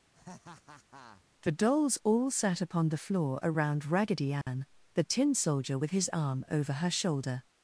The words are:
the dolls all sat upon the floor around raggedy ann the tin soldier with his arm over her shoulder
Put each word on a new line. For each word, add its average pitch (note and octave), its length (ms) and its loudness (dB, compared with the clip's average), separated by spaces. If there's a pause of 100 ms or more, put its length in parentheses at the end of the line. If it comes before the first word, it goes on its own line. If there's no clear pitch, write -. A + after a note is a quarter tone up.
(1400)
the E3+ 100 0
dolls C4 500 2
all A#3 300 2
sat F#3 280 0
upon E3 280 2
the D#3 80 0
floor D3+ 460 -2
around D3+ 460 0
raggedy E3+ 440 2
ann C3+ 360 -4 (260)
the E3+ 100 2
tin C4+ 320 2
soldier C#3 420 0
with D3 140 -2
his F#3+ 220 0
arm C3+ 360 -2
over D3+ 220 0
her E3 200 0
shoulder C3+ 540 -2 (180)